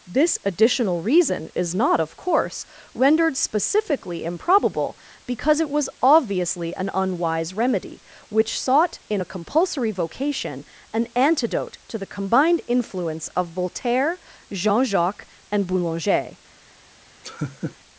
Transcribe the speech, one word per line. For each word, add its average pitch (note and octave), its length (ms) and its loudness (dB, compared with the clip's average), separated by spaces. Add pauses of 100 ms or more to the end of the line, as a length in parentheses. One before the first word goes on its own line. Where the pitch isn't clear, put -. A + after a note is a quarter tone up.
This C4 360 0
additional G3 560 2
reason F3+ 560 2
is E3+ 200 -2
not, C4+ 240 2
of D#3+ 180 -4
course, A#3 480 -2 (280)
rendered D4+ 440 4
specifically - 880 -2
improbable F3 720 0 (300)
because C#4+ 320 2
it D#4+ 100 0
was C#4+ 200 0 (120)
obviously F#3+ 760 2
an F#3+ 180 -4
unwise F3 600 -2
remedy, A#3 480 -2 (280)
which A3 300 0
sought C#4 400 2 (100)
in G3 120 -2
a F3+ 60 -2
compulsory A#3+ 680 0
vocation E3+ 760 -4 (280)
an A3+ 220 0
antidote A#3+ 720 0
to - 100 -8
the F#3+ 100 -6
combined C4 600 2
influence F3+ 640 -2
of F3 200 -2
Voltaire, A#3+ 720 -2 (320)
Jean G3+ 320 0
Jacques G3 420 0 (260)
and G#3 140 2
Boulanger. E3+ 720 0 (1600)